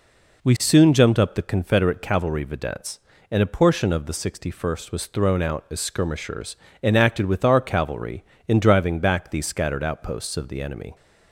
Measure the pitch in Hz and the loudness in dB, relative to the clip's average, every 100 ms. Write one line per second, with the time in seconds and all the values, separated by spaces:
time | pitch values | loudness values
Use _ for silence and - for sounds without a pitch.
0 | _ _ _ _ 127 120 - 156 160 135 | _ _ _ _ 0 0 4 6 6 6
1 | 117 113 101 - - 98 87 104 92 87 | 4 4 0 -2 -4 -4 0 2 2 -2
2 | - 95 87 78 69 71 60 - - - | -4 -2 -2 -4 -6 -8 -8 -10 -14 -16
3 | _ _ _ 107 101 - 170 165 104 82 | _ _ _ 0 0 4 2 4 0 -2
4 | 73 80 95 - 87 - 87 82 - 90 | -4 -8 -8 -8 -12 -6 -6 -6 -8 -10
5 | - 107 98 92 82 78 _ - - - | -6 0 2 2 0 -4 _ -8 -6 -4
6 | 87 78 - - - - - _ 110 110 | -4 -4 -8 -12 -12 -16 -20 _ 2 4
7 | 113 - 95 95 127 127 - 90 73 62 | 4 2 -2 0 2 2 2 -2 -2 -6
8 | 58 62 _ _ - 113 107 98 87 82 | -10 -12 _ _ 0 2 6 4 2 0
9 | 95 90 - 78 - - 76 69 76 73 | 0 -2 -4 -6 -4 -4 -4 -2 -4 -6
10 | - 60 - - 67 67 69 64 - - | -8 -10 -8 -8 -8 -8 -8 -10 -14 -18
11 | _ _ _ | _ _ _